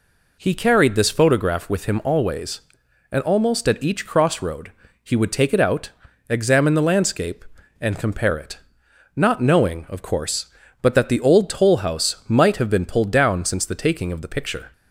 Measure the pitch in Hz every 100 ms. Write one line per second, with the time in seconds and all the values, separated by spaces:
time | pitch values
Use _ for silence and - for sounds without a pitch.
0 | _ _ _ _ 185 180 247 233 139 107
1 | 101 - 160 117 92 85 - 98 - 107
2 | - 156 101 78 87 - _ _ _ _
3 | _ 135 151 208 226 233 - 110 147 -
4 | - 160 160 - 90 78 - _ _ _
5 | - 117 110 - 135 208 107 127 - _
6 | _ _ _ 120 113 131 147 156 156 196
7 | 185 - 87 - - - _ _ 113 98
8 | 110 - 110 78 - - _ _ _ _
9 | _ - 202 247 123 170 98 82 78 92
10 | - 82 76 - - _ _ _ 127 127
11 | 117 123 127 185 190 - 196 156 92 80
12 | - - - 117 185 202 113 101 90 117
13 | 104 131 135 90 90 92 - - 160 160
14 | 87 85 78 - - 67 - _ _